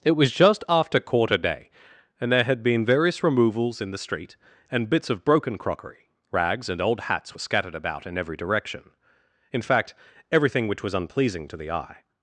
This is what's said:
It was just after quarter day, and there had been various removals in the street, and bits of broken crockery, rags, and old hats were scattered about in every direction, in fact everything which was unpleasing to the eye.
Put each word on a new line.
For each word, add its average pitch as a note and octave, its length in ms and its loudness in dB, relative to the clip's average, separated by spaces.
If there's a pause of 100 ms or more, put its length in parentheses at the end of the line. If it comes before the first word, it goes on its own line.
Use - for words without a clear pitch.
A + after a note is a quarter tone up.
It D#3 80 4
was D3 200 4
just G3+ 360 4
after E3 320 2
quarter A2+ 380 2
day, E2+ 320 -4 (500)
and A#2+ 120 -2
there B2 120 4
had B2 200 0
been A#2 220 2
various D3+ 380 2
removals A#2 580 2
in G2 100 -6
the F#2+ 60 -10
street, - 380 -8 (360)
and A#2 180 -2
bits D#3+ 200 0
of G#2 140 -4
broken D3 340 2
crockery, - 520 -8 (220)
rags, F#2+ 380 0
and F2+ 120 -4
old G#2+ 200 0
hats - 340 -6
were - 60 -18
scattered F2+ 360 -4
about D#2+ 320 -8
in F2 100 -6
every E2 200 -6
direction, - 540 -6 (600)
in A#2 100 -4
fact A#2+ 320 0 (380)
everything C#3 360 2
which G2+ 160 -4
was G2 100 -4
unpleasing F2+ 560 -2
to E2+ 80 -14
the D#2 120 -10
eye. D#2+ 280 -8 (260)